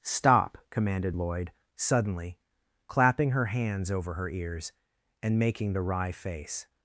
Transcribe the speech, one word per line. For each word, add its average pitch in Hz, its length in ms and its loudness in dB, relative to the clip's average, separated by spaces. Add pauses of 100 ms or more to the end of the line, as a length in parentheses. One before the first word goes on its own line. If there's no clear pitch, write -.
"Stop!" - 560 4 (120)
commanded 95 460 0
Lloyd, 87 360 -2 (240)
suddenly, 95 640 -2 (500)
clapping 131 440 4
her 127 140 2
hands 101 440 -2
over 87 240 -2
her 92 140 -4
ears, 85 440 -6 (500)
and 110 180 2
making 110 320 0
the 95 100 0
wry 92 300 0
face. - 540 -8 (180)